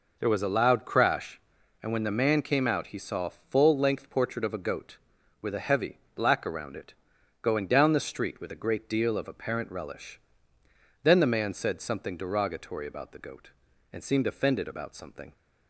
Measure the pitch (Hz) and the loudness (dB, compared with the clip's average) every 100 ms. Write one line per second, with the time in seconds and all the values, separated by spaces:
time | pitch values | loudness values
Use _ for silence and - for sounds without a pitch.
0 | _ _ 120 104 98 104 123 120 - 131 | _ _ 0 0 0 2 4 2 2 4
1 | 104 78 - - _ _ _ _ 110 113 | 4 2 -6 -18 _ _ _ _ -4 -2
2 | 110 104 135 151 - 139 127 95 - 98 | -2 0 2 0 0 -2 0 -2 -4 -12
3 | - 98 87 - _ 131 156 143 139 139 | -6 -4 -4 -8 _ 4 4 4 2 0
4 | - - 123 - 110 101 92 87 - - | -4 -2 -2 -2 -4 -4 -4 -4 -8 -20
5 | _ _ _ _ 107 95 - 139 92 - | _ _ _ _ -6 -6 0 0 0 -10
6 | _ - 117 135 - 80 71 73 - _ | _ 0 2 2 0 -6 -8 -12 -14 _
7 | _ _ _ _ 117 110 92 131 151 151 | _ _ _ _ 0 0 4 6 6 4
8 | - - 104 - 82 80 113 110 - 110 | 0 -4 -6 -6 -12 -6 -4 -4 -2 -2
9 | 117 104 78 - - 117 101 92 76 - | 0 -2 -6 -10 -6 -6 -6 -8 -8 -12
10 | - - _ _ _ _ _ _ _ _ | -16 -20 _ _ _ _ _ _ _ _
11 | 147 185 135 113 104 95 110 90 - 107 | 6 6 6 2 -2 -2 -4 -4 -4 -4
12 | 104 87 92 104 98 82 - 82 73 71 | -4 -6 -4 -2 -2 -4 -8 -8 -8 -10
13 | 67 - - 65 - _ _ _ _ 92 | -12 -14 -16 -16 -20 _ _ _ _ -14
14 | - 139 113 - 139 127 78 76 71 - | 0 0 0 0 0 0 -4 -8 -12 -12
15 | 76 - 71 _ _ _ | -16 -14 -16 _ _ _